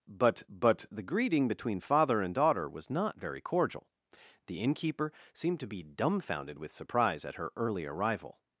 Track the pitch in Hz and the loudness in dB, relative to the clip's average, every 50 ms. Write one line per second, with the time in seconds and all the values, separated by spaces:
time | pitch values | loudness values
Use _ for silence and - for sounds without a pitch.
0 | _ - 101 90 123 117 - - - _ 101 92 101 117 107 - - - 104 104 | _ -18 0 4 4 4 4 4 -14 _ -6 4 4 4 4 4 -2 -10 -10 -10
1 | 95 95 156 214 254 240 170 147 135 120 104 - - 120 101 92 - - 139 151 | -6 -2 0 0 2 4 4 4 4 2 0 0 0 -2 -2 -2 0 2 4 4
2 | 156 135 120 107 95 90 90 131 147 160 139 95 78 71 80 80 80 - 123 165 | 4 4 4 2 2 0 2 2 4 4 4 2 -2 -6 -8 -10 -8 -4 -2 -2
3 | 208 214 - - 101 80 69 69 _ - 165 180 160 - - - _ _ _ _ | -2 -2 -4 -6 -6 -6 -6 -6 _ -2 0 0 0 0 -2 -10 _ _ _ _
4 | _ _ - - - - - _ _ - 90 80 107 131 147 - - 156 151 - | _ _ -20 -20 -20 -20 -20 _ _ -10 -6 -2 0 0 0 0 -2 -4 -2 -2
5 | 151 151 _ - - - _ - - 170 180 151 135 104 107 92 80 76 73 - | -4 -4 _ -14 -20 -16 _ -4 -2 -2 -2 -2 -4 -8 -8 -10 -10 -12 -4 0
6 | 110 156 202 202 - - 80 73 69 69 73 71 78 76 - - - - - 120 | 2 2 2 0 -2 -4 -4 -4 -4 -8 -8 -10 -10 -10 -10 -12 -10 0 2 4
7 | 117 104 82 73 - 71 - - 85 - _ - 117 117 104 90 78 71 73 85 | 4 4 2 -2 -6 -10 -8 -6 -8 -6 _ -2 -2 0 0 -2 -4 -4 -2 -2
8 | 101 113 110 - - 62 - _ _ _ _ _ | 0 0 0 -2 -6 -14 -18 _ _ _ _ _